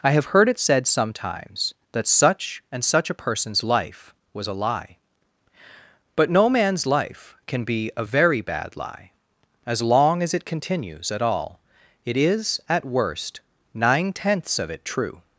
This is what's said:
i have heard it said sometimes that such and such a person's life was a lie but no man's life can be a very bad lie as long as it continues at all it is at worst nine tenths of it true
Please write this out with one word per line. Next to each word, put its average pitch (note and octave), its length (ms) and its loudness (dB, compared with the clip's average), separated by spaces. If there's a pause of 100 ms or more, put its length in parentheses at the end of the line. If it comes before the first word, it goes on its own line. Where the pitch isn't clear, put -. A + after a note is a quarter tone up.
i C#3 80 4
have D3 140 4
heard G#3 240 6
it B3 100 -2
said C3 280 2
sometimes - 840 -4 (180)
that A2+ 160 -4
such - 640 2
and B2+ 120 -6
such - 260 0
a F#3 60 -4
person's - 480 -2
life A2 500 -2 (200)
was G2+ 140 -6
a G2+ 60 -6
lie G2+ 440 -4 (1200)
but D#3 140 4
no G3 200 6
man's G3+ 360 2
life - 500 -2 (120)
can B2 160 -4
be A2 320 -2
a A#2 80 -4
very C3+ 400 2
bad E2+ 340 -8
lie - 340 -12 (560)
as A#2 160 -4
long C#3+ 400 4
as E3+ 120 -2
it E3+ 100 -4
continues A#2 680 -6
at G#2+ 100 -4
all G#2+ 380 -2 (460)
it A#2+ 100 -4
is F#3+ 520 0
at E3 180 -2
worst A#2+ 540 -4 (340)
nine C3+ 380 2
tenths - 460 -2
of E2 120 -4
it D#2+ 140 -10
true - 380 -6 (160)